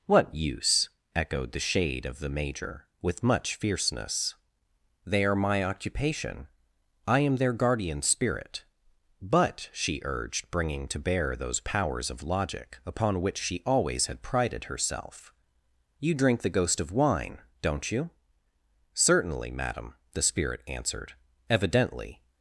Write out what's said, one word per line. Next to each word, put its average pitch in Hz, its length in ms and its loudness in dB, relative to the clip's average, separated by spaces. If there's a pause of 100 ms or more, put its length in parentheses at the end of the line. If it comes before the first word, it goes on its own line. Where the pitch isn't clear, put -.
"What - 280 6
use?" - 560 0 (260)
echoed 69 360 0
the 82 80 -6
shade 78 460 0
of 64 140 -6
the 71 100 -4
major, 71 580 -6 (140)
with 87 220 -2
much 117 320 2
fierceness. - 800 -2 (720)
"They 98 200 2
are 101 100 4
my 101 280 4
occupation. 98 840 -4 (600)
I 123 120 4
am 139 180 4
their 123 160 2
guardian 110 480 2
spirit." - 640 0 (580)
"But," 151 520 2
she - 300 -4
urged, 60 460 -6
bringing 76 380 -2
to 76 120 -6
bear 76 360 0
those 62 240 -4
powers 71 500 -2
of 65 140 -8
logic 87 600 -4
upon 101 360 0
which 95 160 0
she - 280 -6
always 87 400 2
had - 160 -10
prided 117 440 -2
herself, - 680 -8 (680)
"you 160 140 0
drink 131 300 4
the 95 100 2
ghost 87 280 2
of 78 120 -4
wine, 104 480 0 (220)
don't 73 300 -2
you?" 143 200 -2 (800)
"Certainly, 85 580 2
madam," 60 440 -6 (200)
the - 80 0
spirit 62 440 0
answered, - 460 -8 (360)
evidently 98 720 0 (180)